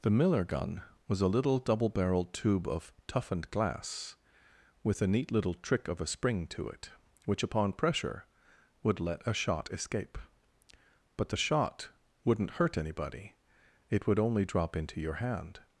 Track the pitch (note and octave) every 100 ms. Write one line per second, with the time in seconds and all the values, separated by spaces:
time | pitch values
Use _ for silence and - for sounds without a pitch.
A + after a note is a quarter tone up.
0 | A2+ A2 F3+ C#3+ F2 C#2+ F2+ F#2 - _
1 | - F#2+ F#2 A2+ C#3+ C3+ B2+ A2 A2+ G2+
2 | F#2 F2+ F2 - G#2+ G2 E2+ E2+ - -
3 | - B2+ - F2+ - G2+ G#2 - - -
4 | - - _ _ _ _ _ _ A2 G2+
5 | G2 G#2+ - A2+ F#2+ F2 - B2 - E2+
6 | E2+ - B2+ G#2 D#2+ - G#1 - - -
7 | _ _ - G2+ G2+ A2+ G2+ - D#3+ -
8 | - - - _ _ _ _ _ A2 F#2+
9 | E2+ E2+ - G#2 - D#2+ - F2+ - G#2+
10 | - - - _ _ _ _ - _ _
11 | _ - A2 - - D3+ B2+ - - _
12 | _ _ - G#2+ G2+ - E3+ - D#2 D#2+
13 | D2 - G2+ _ _ _ _ _ _ G#2
14 | - G2+ A2 A2 F#2+ F2+ E2 E2 D#2 -
15 | D#2 D#2+ B2 G2+ D#2 - _ _